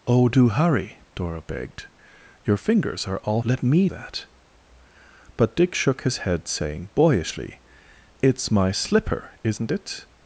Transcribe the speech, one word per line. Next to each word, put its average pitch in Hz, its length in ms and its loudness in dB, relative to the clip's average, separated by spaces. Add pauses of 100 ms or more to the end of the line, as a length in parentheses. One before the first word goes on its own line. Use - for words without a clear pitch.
"Oh, 123 220 4
do 123 200 6
hurry!" 117 500 0 (140)
Dora 82 300 -6
begged. - 440 -10 (560)
"Your 104 140 2
fingers - 480 0
are 95 140 -4
all 110 240 -2
let 123 220 -2
me 156 240 4
that." - 400 -10 (1080)
But - 200 0
Dick 180 180 2
shook - 280 -2
his - 160 -2
head, 87 280 -2
saying 80 480 -8
boyishly, 117 680 0 (640)
"It's 131 300 2
my 95 180 4
slipper, - 600 -2 (100)
isn't 113 300 -2
it?" - 340 -8 (220)